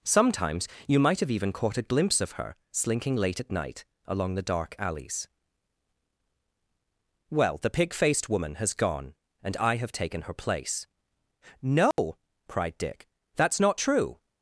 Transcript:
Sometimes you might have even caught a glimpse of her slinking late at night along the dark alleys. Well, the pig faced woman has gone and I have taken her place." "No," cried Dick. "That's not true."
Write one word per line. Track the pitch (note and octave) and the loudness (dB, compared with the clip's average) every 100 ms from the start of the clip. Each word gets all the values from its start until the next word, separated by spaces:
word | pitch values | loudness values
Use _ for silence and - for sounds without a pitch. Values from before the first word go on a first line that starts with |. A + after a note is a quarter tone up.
Sometimes | - G3+ B3 - D#2+ E2+ - - - | 4 6 6 2 -2 -2 -6 -10 2
you | C#3+ | 4
might | C#3+ F#3 | 6 2
have | D3+ | 0
even | G#2+ G2 | 0 0
caught | - A2 A#2+ | 0 0 0
a | |
glimpse | A2 B2+ G3 - | 0 0 2 2
of | F#2+ | 0
her | - A1 - _ | -4 -8 -10 _
slinking | - A#2+ A#2 C#3 | -4 0 0 0
late | B2+ F#2+ F2+ | 2 2 0
at | - | -4
night | F#2 C#2 - - _ - | -4 -4 -10 -20 _ -4
along | G2 F#2 | -2 0
the | F#2+ | -2
dark | F#2 F2 D#2+ - | -2 -2 -2 -6
alleys. | G2 D#2 B1+ - - _ _ _ _ _ _ _ _ _ _ _ _ _ _ _ _ _ _ _ _ | -6 -6 -8 -8 -10 _ _ _ _ _ _ _ _ _ _ _ _ _ _ _ _ _ _ _ _
Well, | D3+ G#2+ D2+ | 2 2 2
the | A2+ | -2
pig | - E3+ | 0 0
faced | - D#3 C#3+ - | 2 2 2 0
woman | G#2 D#2 | 0 0
has | D2+ G#2 | -4 -4
gone | - G2+ D2 C2+ - _ _ | 0 -2 -2 -8 -18 _ _
and | G2 G2 | -6 -2
I | A2+ A#2 | 0 0
have | A#2+ | -4
taken | - E2+ E2+ | -4 -4 -4
her | D#2+ | -8
place." | E2+ - E2+ C2 - - _ _ _ _ _ - - | -8 -4 -4 -4 -8 -10 _ _ _ _ _ -20 -8
"No," | C3 C#3+ A3+ - D#2+ - _ _ - | 0 2 4 2 -2 -6 _ _ -8
cried | - E2+ - | -4 -4 -4
Dick. | D#2 - - _ _ | -6 -6 -20 _ _
"That's | - E3 - | 0 0 4
not | G3+ F#3+ | 2 2
true." | - C#4 C#2 - _ _ | 0 2 0 -6 _ _